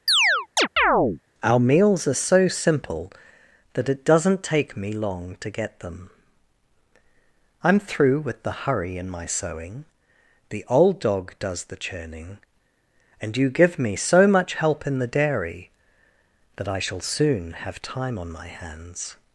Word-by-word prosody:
Our 120 +2 +4
meals 155 +7 +4
are 140 - +1
so 185 +6 +4
simple 160 -4 -2 0.6
that - - -3
it 135 0 -3
doesn't 185 +5 +4
take 145 -3 -1
me 100 0 -7
long 95 -4 -7
to 110 - -8
get 105 +1 -8
them. 90 +1 -14 1.5
I'm 180 +5 +5
through 150 -7 +1
with 115 -5 -8
the - - -4
hurry 90 +2 -4
in 90 +1 -9
my 85 -1 -10
sewing, 90 - -6 0.6
the 105 -3 -9
old 180 +8 +5
dog 95 - -3
does 90 -4 -6
the 95 - -15
churning, 85 0 -11 0.8
and 110 +2 -7
you 135 +1 +2
give 175 +6 +4
me 110 -8 -3
so 185 - +6
much 185 -2 +3
help 155 -2 -1
in 135 -2 -2
the 125 - -2
dairy 120 - -2 0.8
that 100 - -9
I 95 -1 -4
shall 95 -1 -5
soon 135 - -1
have 85 - -11
time 130 -3 -7
on 85 -1 -11
my 80 +1 -14
hands. 85 0 -12
115 Hz, 145 wpm, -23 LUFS, 90-150 Hz, 1.5 s, so